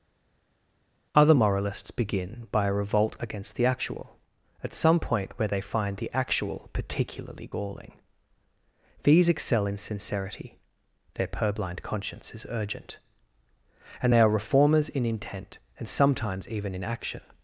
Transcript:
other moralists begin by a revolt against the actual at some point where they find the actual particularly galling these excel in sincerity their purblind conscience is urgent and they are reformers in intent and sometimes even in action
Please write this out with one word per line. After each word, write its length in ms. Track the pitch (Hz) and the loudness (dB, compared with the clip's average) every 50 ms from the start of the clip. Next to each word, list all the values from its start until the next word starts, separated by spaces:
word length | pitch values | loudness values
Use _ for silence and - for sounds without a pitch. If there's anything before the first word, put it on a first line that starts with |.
| _ _ _ _ _ _ _ _ _ _ _ _ _ _ _ _ _ _ _ _ _ _ | _ _ _ _ _ _ _ _ _ _ _ _ _ _ _ _ _ _ _ _ _ _
other 220 | _ 151 151 151 | _ 6 8 8
moralists 560 | 156 131 110 104 98 98 101 101 - - - - | 8 6 6 4 4 2 0 -2 -4 -4 -8 -6
begin 580 | - - 110 101 - 95 90 92 107 120 113 - | -4 -4 -2 -2 -2 -4 -4 -4 -10 -12 -12 -2
by 160 | - 107 101 | 0 0 2
a 60 | 101 98 | 2 0
revolt 440 | 101 101 101 - 104 107 110 - - | 0 -2 2 2 2 2 2 0 -8
against 360 | - 107 - 101 98 - - | -10 -8 -8 -4 -4 -4 0
the 100 | - 120 | 0 0
actual 520 | 123 127 - - - - - - - - _ _ _ _ _ _ _ _ _ | 0 0 -2 -6 -8 -6 -10 -10 -16 -18 _ _ _ _ _ _ _ _ _
at 120 | - - - | -4 2 2
some 240 | - - 160 170 170 | 4 6 6 4 4
point 320 | - - - 104 95 - - | 2 0 0 0 -2 -4 -4
where 120 | - 113 101 | -4 -2 -2
they 120 | 101 98 | -2 -4
find 360 | - - - 110 104 101 98 | -4 -2 -2 -2 -2 -2 -2
the 140 | 92 113 - | -4 -6 -4
actual 560 | - 131 127 - - - - 95 85 - - - _ | -2 -4 -2 0 -2 -2 -2 -2 -6 -8 -10 -6 _
particularly 760 | - - - - - 131 - - - 101 - - - - - | -6 -4 -2 -2 -2 -2 -2 -4 -12 -12 -12 -12 -12 -12 -8
galling 440 | - 98 101 101 98 - - - - - _ _ _ _ _ _ _ _ _ _ _ _ _ _ _ _ _ _ _ - - | -6 -6 -4 -6 -8 -10 -14 -18 -20 -20 _ _ _ _ _ _ _ _ _ _ _ _ _ _ _ _ _ _ _ -2 4
these 240 | 147 151 175 175 170 | 6 6 6 6 4
excel 400 | 165 - - - 127 110 101 101 | 2 2 2 2 2 2 0 0
in 80 | 101 | -2
sincerity 840 | 98 - - 107 98 - - 104 101 98 95 - - - 120 - _ _ _ _ _ _ _ _ _ _ _ _ | -4 -4 -4 -4 -2 -2 -2 -2 -4 -6 -8 -10 -12 -14 -16 -16 _ _ _ _ _ _ _ _ _ _ _ _
their 140 | - 95 - | -4 -4 -4
purblind 540 | - - 113 104 104 107 98 90 87 - | -2 -2 -2 -2 -2 -2 -4 -6 -6 -10
conscience 520 | - - 110 101 - - - - - - - | -8 -6 -6 -6 -6 -8 -10 -8 -10 -10 -10
is 100 | 110 - - | -8 -10 -8
urgent 500 | 120 113 107 101 - - - - - - _ _ _ _ _ _ _ _ _ _ _ _ _ _ _ _ _ - - - | -6 -6 -4 -6 -6 -10 -10 -16 -18 -20 _ _ _ _ _ _ _ _ _ _ _ _ _ _ _ _ _ -20 -10 -2
and 100 | - 120 | 2 4
they 80 | 120 117 | 6 6
are 120 | 113 107 | 6 4
reformers 580 | 107 101 - - - 135 143 147 156 156 147 - | 4 0 -2 2 4 4 6 6 4 2 0 0
in 160 | - 139 120 | -4 -2 -2
intent 540 | 117 113 107 - - - 95 92 - - - _ _ _ | -2 -2 -4 -6 -8 -10 -10 -12 -14 -18 -20 _ _ _
and 100 | - 113 | -6 -2
sometimes 600 | - - - 139 143 131 - 117 107 95 95 92 - | 0 4 4 4 4 2 0 -2 -4 -4 -4 -6 -6
even 260 | 113 104 101 98 92 | -6 -4 -4 -4 -4
in 80 | 92 | -4
action 380 | 92 104 117 - - - - - - _ - _ | -4 -6 -6 -6 -8 -10 -10 -10 -14 _ -20 _